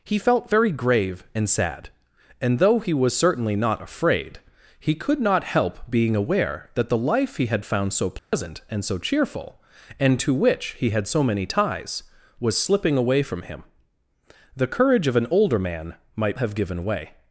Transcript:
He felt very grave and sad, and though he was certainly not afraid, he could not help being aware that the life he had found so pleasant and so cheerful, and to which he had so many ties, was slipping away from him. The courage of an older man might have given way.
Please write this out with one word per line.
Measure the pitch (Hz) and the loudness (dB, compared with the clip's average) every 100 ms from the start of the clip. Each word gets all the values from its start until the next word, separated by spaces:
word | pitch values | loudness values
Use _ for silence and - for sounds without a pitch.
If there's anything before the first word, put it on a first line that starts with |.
He | - 208 | -2 0
felt | 240 240 - | 2 2 2
very | 214 226 | 2 2
grave | 139 123 120 95 87 - | 0 2 2 0 -6 -8
and | 113 107 | -2 0
sad, | - 87 67 - _ _ _ _ - | 0 -2 -4 -16 _ _ _ _ -6
and | 123 123 | 0 4
though | 190 233 | 4 4
he | 185 | 0
was | 147 127 | 0 0
certainly | - 175 135 110 | 2 0 2 -2
not | 101 113 107 | 0 0 -2
afraid, | - - 165 98 67 - _ _ _ _ | -8 -2 0 0 -2 -16 _ _ _ _
he | - | -4
could | 156 - 302 | -2 0 0
not | 214 185 | 2 0
help | - 160 92 - - | 0 0 0 -4 -2
being | 117 113 | 0 2
aware | 107 107 190 87 73 - | 0 0 0 -2 -6 -6
that | - 117 | -4 0
the | 117 | 0
life | 127 233 269 - | 0 0 -2 -2
he | |
had | 120 107 | -2 -2
found | - 104 98 | -2 -2 -2
so | - 95 | -2 -4
pleasant | - _ 143 87 76 - | -6 _ -4 -4 -12 -6
and | 107 | -6
so | - 92 | -4 -4
cheerful, | - 285 285 98 73 - _ - - - | -2 0 0 -4 -12 -18 _ -20 -20 0
and | 135 127 | 2 2
to | - | 2
which | 131 247 - - - | 2 2 0 -6 -4
he | 117 | -2
had | 107 101 | -2 -2
so | 156 | 0
many | 131 101 | 0 0
ties, | 92 - 202 87 - - - _ _ - | -2 -2 -2 -4 -8 -12 -14 _ _ -4
was | 117 104 | -2 -2
slipping | - 196 175 139 | 0 2 2 2
away | 123 139 | 2 2
from | 139 87 | 0 -6
him. | - 73 - _ _ _ _ _ _ - _ | -8 -14 -16 _ _ _ _ _ _ -20 _
The | - 127 | -4 -4
courage | - 269 240 143 | 2 4 4 4
of | |
an | 120 117 | 2 2
older | 185 208 110 | 2 4 2
man | 92 82 80 - _ | 0 -4 -10 -14 _
might | - 107 113 | -2 -2 0
have | 117 | -4
given | 104 92 87 | -2 -4 -4
way. | 92 98 76 _ _ | -4 -6 -8 _ _